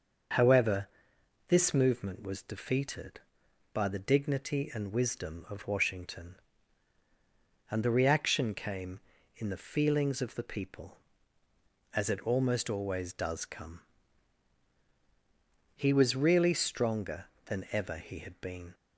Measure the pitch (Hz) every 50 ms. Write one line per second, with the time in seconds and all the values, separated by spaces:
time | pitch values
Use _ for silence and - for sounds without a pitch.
0 | _ _ _ _ _ _ - - 123 123 131 127 113 110 101 98 101 _ _ _
1 | _ _ _ _ _ _ _ _ _ - 175 175 175 - - 139 131 131 120 -
2 | - 98 92 107 95 98 98 - - - 104 - - - 131 135 139 - - -
3 | 82 - - - _ _ _ _ _ _ _ _ _ _ _ 117 104 98 95 95
4 | 95 - 135 143 139 151 139 135 - - 147 139 143 - - 113 104 98 101 120
5 | 127 117 - - - 80 80 85 82 - 104 98 - - 104 98 - - 98 90
6 | 87 - - - 85 87 87 - _ _ _ _ _ _ _ _ _ _ _ _
7 | _ _ _ _ _ _ _ _ _ _ _ _ _ _ 113 110 110 120 117 127
8 | 127 135 147 151 - - - - 131 110 101 - - 107 98 95 92 92 92 95
9 | _ - _ _ _ _ _ - 117 101 95 - - - - 151 151 147 147 147
10 | 143 143 131 - 127 113 - - 117 - - 110 95 - - - 82 85 - _
11 | _ _ _ _ _ _ _ _ _ _ _ _ _ _ _ _ _ _ - 107
12 | 101 - 101 95 - 113 120 131 131 127 123 117 - - 107 101 101 98 92 92
13 | 92 90 - - 90 82 82 82 - - - - 80 80 85 85 _ _ _ _
14 | _ _ _ _ _ _ _ _ _ _ _ _ _ _ _ _ _ _ _ _
15 | _ _ _ _ _ _ _ _ _ _ _ _ _ _ _ - - 139 139 135
16 | 135 120 - 131 143 160 180 175 170 175 170 - - - - - 123 113 110 110
17 | 98 - 78 87 - - _ _ _ - 110 95 90 - - 107 95 - 80 82
18 | - - 98 80 - 85 85 _ - 92 90 90 87 87 - _ _ _ _